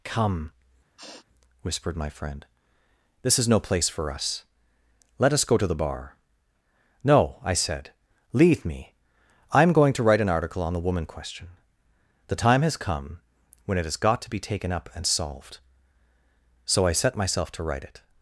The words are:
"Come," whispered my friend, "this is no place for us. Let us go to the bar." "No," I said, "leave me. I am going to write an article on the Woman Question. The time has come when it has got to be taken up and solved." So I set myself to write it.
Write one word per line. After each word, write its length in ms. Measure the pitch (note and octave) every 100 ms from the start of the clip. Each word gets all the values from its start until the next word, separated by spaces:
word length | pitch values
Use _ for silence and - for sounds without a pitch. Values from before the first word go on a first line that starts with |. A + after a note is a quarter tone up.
"Come," 480 | - A#2 G#2+ F2 D2+ _ _ _ _ _ - - _ _ _ _
whispered 360 | F#2 - F2 D#2+
my 100 | D2+
friend, 360 | - D2+ C#2+ - _ _ _ _ _ _ _
"this 160 | B2+ B2+
is 100 | A#2
no 100 | G#2+
place 300 | - F#2 -
for 200 | - D2+
us. 360 | C#2 - - _ _ _ _ _ _ _ _
Let 160 | B2+
us 100 | D3
go 140 | - A2+
to 100 | G2
the 140 | D#2+
bar." 340 | D2+ B1+ B1+ _ _ _ _ _ _ _ _ _
"No," 360 | C3 C#3+ D2+ -
I 100 | F2+
said, 380 | F2 - D2 - _ _ _ _
"leave 320 | A#2+ F3 D3+
me. 320 | F2 C#2 - _ _ _ _ _ _
I 100 | C3
am 120 | F3
going 200 | D#3 C#3+
to 100 | C3
write 180 | A2 G#2+
an 80 | G2+
article 320 | E2 E2 F#2+
on 120 | E2+
the 120 | F2 F2
Woman 200 | F2+ D#2
Question. 440 | - D#2+ - E2+ - _ _ _ _ _ _ -
The 80 | -
time 260 | A#2 B2+
has 140 | D#3+ -
come 460 | - D2+ C#2 E2 _ _ _ _ -
when 120 | F#2
it 80 | D#2+
has 100 | -
got 260 | G#2+ A#2+
to 80 | -
be 100 | G#2
taken 320 | - G2+ F2+
up 180 | F2 -
and 120 | - E2
solved." 540 | - D#2 C#2 - - _ _ _ _ _ _ _ _ _ _ -
So 200 | - F2+
I 60 |
set 240 | E2+ - -
myself 360 | F#2+ - D#2+
to 120 | -
write 200 | D#2+ C#2
it. 180 | - - _ _